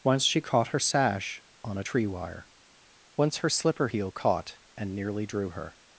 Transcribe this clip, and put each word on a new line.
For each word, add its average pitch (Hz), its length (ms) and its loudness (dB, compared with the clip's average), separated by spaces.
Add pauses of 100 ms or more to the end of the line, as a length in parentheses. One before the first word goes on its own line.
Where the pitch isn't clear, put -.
Once 131 200 4
she - 180 2
caught 117 280 2
her 147 100 0
sash 117 640 0 (200)
on 101 140 -6
a 98 60 -4
tree 110 260 0
wire. 87 420 -8 (680)
Once 147 220 2
her 160 100 0
slipper 156 400 0
heel 101 260 -2
caught - 460 0 (180)
and 98 180 -6
nearly 104 300 -4
drew 101 260 -4
her. 82 280 -10 (200)